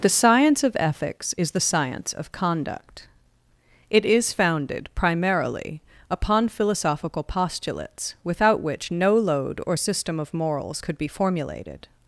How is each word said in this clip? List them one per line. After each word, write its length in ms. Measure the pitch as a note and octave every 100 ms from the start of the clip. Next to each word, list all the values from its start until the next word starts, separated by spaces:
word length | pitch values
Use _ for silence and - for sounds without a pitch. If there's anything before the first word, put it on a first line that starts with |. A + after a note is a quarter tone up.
The 80 | G3
science 540 | - A#3 A#3+ D4+ C#4+
of 120 | C4 -
ethics 560 | D#3 - D3 - -
is 160 | - E3+
the 80 | F#3+
science 540 | - E3 C3 - -
of 180 | - D#3
conduct. 760 | - F3+ E3 - - - - - _ _ _ _ _ _ _ _
It 160 | G#3+
is 260 | G#3 A3 -
founded, 580 | - F3+ D#3+ C#3 - -
primarily, 840 | - F3 E3+ F#3 F#3 B2 G#2+ - D#3 _ - -
upon 380 | F#3 - G#3+ A3+
philosophical 760 | - G#3 G3+ E3+ D3 E3 D#3+
postulates 880 | D3 F#3+ F3+ - - D2+ - - - -
without 380 | - E3+ G#3+ G#3+
which 320 | D#3 B2 -
no 240 | E3+ F#3+ A3
load 420 | G3+ C#3+ C3+ - -
or 80 |
system 460 | E3+ - F#3+ - D#3+
of 160 | D3+
morals 480 | E3 D#3+ C#3+ - D3
could 180 | - D#3
be 80 | D3+
formulated. 800 | - F#3+ F3 C3+ D#2 - C#2+ - _